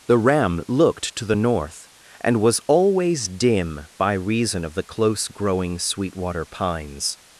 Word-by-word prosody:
The 120 - +6
ram 115 - +3
looked - - +2
to - - -4
the 110 - +1
north 105 -8 -1 0.3
and 115 -2 +2
was 115 0 +5
always 175 - +3
dim 90 -7 -1
by 100 +2 +2
reason 105 -1 -1
of 80 -2 -8
the - - -4
close 110 -2 0
growing 90 -3 -3
Sweetwater 90 -3 -3
pines. 75 -6 -4
100 Hz, 145 wpm, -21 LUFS, 90-115 Hz, 0.3 s, The